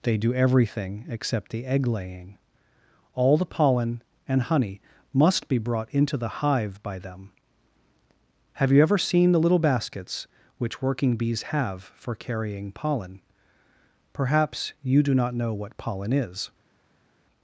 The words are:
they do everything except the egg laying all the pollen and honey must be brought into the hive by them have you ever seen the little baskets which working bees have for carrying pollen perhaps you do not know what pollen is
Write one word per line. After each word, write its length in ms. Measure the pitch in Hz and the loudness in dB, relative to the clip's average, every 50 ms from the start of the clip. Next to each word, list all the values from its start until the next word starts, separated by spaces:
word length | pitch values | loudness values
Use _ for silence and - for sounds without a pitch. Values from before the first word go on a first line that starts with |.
| - | 0
they 140 | 120 113 | 0 0
do 160 | 104 104 113 123 | 2 0 0 2
everything 720 | 127 127 127 127 131 120 - - 110 98 92 101 104 123 170 | 2 2 4 6 4 4 2 -2 -8 -6 -6 -8 -10 -10 -10
except 420 | 120 110 - - - 107 - _ | -10 -8 -6 -4 -4 -4 -4 _
the 140 | - 113 127 | -10 -8 -4
egg 200 | 131 135 139 131 | -2 -2 0 0
laying 520 | 123 113 101 92 92 92 92 90 95 98 _ _ _ _ _ _ _ _ _ _ _ _ _ _ _ _ | 0 -2 -2 -4 -8 -10 -12 -14 -16 -18 _ _ _ _ _ _ _ _ _ _ _ _ _ _ _ _
all 240 | 127 127 131 147 | 2 4 4 4
the 80 | 156 180 | 4 2
pollen 560 | _ - - 156 139 127 123 120 117 120 117 _ _ _ _ _ | _ 0 2 4 4 4 2 0 -2 -4 -6 _ _ _ _ _
and 140 | - 135 131 | 0 0 0
honey 400 | 123 - 165 147 120 98 98 - _ _ _ _ _ _ - | 2 2 2 2 2 0 -4 -12 _ _ _ _ _ _ 2
must 340 | 131 147 180 185 - - | 4 4 4 4 0 -2
be 120 | _ 135 120 | _ -2 0
brought 300 | 110 123 117 110 110 _ | 0 -2 -2 -2 -4 _
into 260 | - 139 147 139 - | 0 0 0 0 0
the 240 | 123 117 110 - - | -4 -4 -6 -4 -2
hive 400 | - 147 143 123 107 101 98 - | 0 0 0 0 -2 -4 -8 -8
by 160 | - 107 98 | -8 -8 -8
them 320 | 92 92 95 90 92 95 - _ _ _ _ _ _ _ _ _ _ _ _ _ _ _ _ _ _ _ _ _ _ _ _ _ | -8 -10 -12 -14 -14 -18 -20 _ _ _ _ _ _ _ _ _ _ _ _ _ _ _ _ _ _ _ _ _ _ _ _ _
have 180 | - 139 127 | -2 2 4
you 100 | 139 139 | 6 6
ever 160 | 151 156 202 | 6 6 2
seen 340 | 180 - - - 175 175 180 | -2 0 2 2 4 4 6
the 80 | 175 165 | 4 4
little 200 | 160 170 180 170 | 4 4 2 2
baskets 680 | 156 151 131 117 - - - 95 92 - - - - _ _ _ _ _ _ | 2 2 0 0 -2 -6 -12 -12 -10 -10 -12 -12 -12 _ _ _ _ _ _
which 240 | _ 123 110 - - | _ -6 -6 -4 -2
working 360 | 135 135 127 - 139 127 120 | -2 -2 0 2 2 0 2
bees 260 | 110 117 113 120 110 - | 0 0 -2 -2 -4 -6
have 400 | - - 151 131 104 95 92 - | -4 -2 -2 -2 -2 -4 -8 -12
for 320 | - _ _ - 123 113 | -20 _ _ -8 -8 -8
carrying 560 | _ - - 117 110 110 107 101 98 101 101 | _ -6 -6 -4 -4 -4 -4 -6 -6 -8 -10
pollen 500 | 98 - - 151 147 117 95 90 92 92 _ _ _ _ _ _ _ _ _ _ _ _ _ _ _ _ _ _ _ | -10 -6 -4 -4 -2 -4 -4 -8 -14 -18 _ _ _ _ _ _ _ _ _ _ _ _ _ _ _ _ _ _ _
perhaps 600 | - 135 123 147 156 156 147 - - - - - _ - | -4 -2 2 2 2 2 0 -4 -10 -10 -10 -12 _ -2
you 200 | 127 131 143 143 | 2 2 4 4
do 100 | 139 131 | 4 2
not 220 | 127 123 123 120 | 2 2 0 -2
know 180 | 120 120 117 110 | -2 -2 -2 -2
what 240 | 101 104 - - | -4 -6 -10 -10
pollen 360 | - - 120 101 95 98 107 131 | -8 -6 -6 -6 -4 -2 0 0
is 360 | 143 120 90 87 95 - - _ _ _ _ _ _ _ _ _ _ _ _ _ _ _ _ _ _ | 0 -2 -4 -8 -12 -12 -12 _ _ _ _ _ _ _ _ _ _ _ _ _ _ _ _ _ _